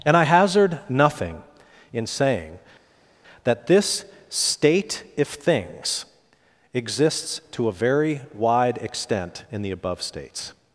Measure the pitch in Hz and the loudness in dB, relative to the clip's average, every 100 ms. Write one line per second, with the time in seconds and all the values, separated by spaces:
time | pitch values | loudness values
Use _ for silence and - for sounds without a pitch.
0 | 147 170 151 175 196 196 196 160 - 131 | 4 4 6 6 6 4 4 0 -2 4
1 | 147 - 87 80 - _ _ - _ 120 | 4 2 -8 -8 -18 _ _ -20 _ -8
2 | 110 - 139 110 78 85 - - _ _ | -6 -2 0 0 -6 -18 -20 -20 _ _
3 | _ _ - - - 117 - 190 202 - | _ _ -20 -6 -2 -2 4 4 4 -6
4 | - - _ - - - 147 175 - - | -8 -20 _ -4 -4 2 2 2 -2 -10
5 | - - 143 - - 139 80 - - - | -8 -4 -4 -2 0 0 -2 -10 -8 -8
6 | - _ _ _ _ _ _ 127 113 113 | -10 _ _ _ _ _ _ -8 -6 0
7 | 156 - - - _ - 113 87 120 143 | 0 0 -8 -12 _ -4 -4 0 0 2
8 | 156 143 127 104 113 120 123 113 110 - | 0 -4 -10 -2 2 2 2 -2 -8 -10
9 | - 107 87 - - 104 101 90 90 87 | -4 -4 -4 -12 -12 -8 -6 -6 -6 -6
10 | - 78 69 - - - _ | -10 -12 -14 -14 -14 -18 _